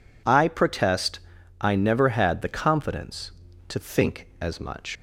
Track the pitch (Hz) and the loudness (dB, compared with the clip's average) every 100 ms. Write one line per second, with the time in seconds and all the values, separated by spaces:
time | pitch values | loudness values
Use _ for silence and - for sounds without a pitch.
0 | - - 113 135 160 - 165 - 98 92 | -20 -6 4 4 4 2 0 2 0 2
1 | - - - - - - 104 98 104 117 | -2 -8 -20 -20 -20 -4 0 2 2 4
2 | 135 113 92 87 - - 156 156 - - | 2 4 2 0 -6 -2 0 0 -2 -6
3 | - - - - - - - 104 - - | -10 -14 -16 -18 -20 -20 -10 -10 -2 0
4 | - - - - 85 - - - - - | 0 -2 -20 -8 -8 -6 -10 -10 -12 -12